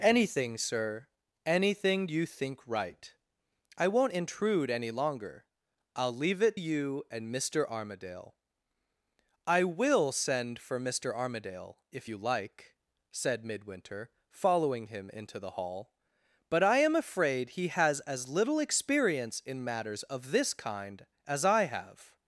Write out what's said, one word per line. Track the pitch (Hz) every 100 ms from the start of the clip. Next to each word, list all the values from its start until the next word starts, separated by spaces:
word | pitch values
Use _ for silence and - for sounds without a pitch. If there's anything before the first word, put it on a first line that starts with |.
"Anything, | 208 240 208 147 123 113
sir | - 117 110 110 135 _ _ _
anything | 160 175 196 196 190 190 185
you | 156
think | 165 - 135 135 -
right. | 110 92 76 - _ _ _ _ _ _
I | - 175
won't | 226 262
intrude | 180 175 - 214 196 131
any | 120 117
longer; | 113 151 135 98 - _ _ _ _ _
I'll | - 127
leave | 120 160 185
it | 220
you | 208 160 151 143 139 -
and | 117 113
Mister | 127 - 156 143
Armadale." | 113 104 95 92 90 - _ _ _ _ _ _ _ _ _ _ _ -
"I | 175
will | 185 165 269 262 143
send | - - 127 120 117
for | - 127
Mister | 127 - 135 110
Armadale, | 127 117 104 90 90 - _
if | 131 117
you | 104
like," | 110 120 98 - - _ _ _ _
said | - 143 117
Midwinter, | 113 104 104 95 - 101 117 _ _
following | - 196 175 151 120 104
him | 107 98
into | 107 107 107
the | 95 -
hall. | 90 92 110 _ _ _ _ _ _
"But | 165
I | 196 254
am | 311 320
afraid | - 185 151 127 127
he | - 180
has | - 160 139
as | 147 131 123
little | 156 226 311
experience | 294 - - 285 233 143 117 -
in | - 131 123
matters | 117 107 104
of | - 135 131
this | 202 285
kind | - - 101 98 98 - _ -
as | 143
I | 185 220
have. | 175 107 95 98 - _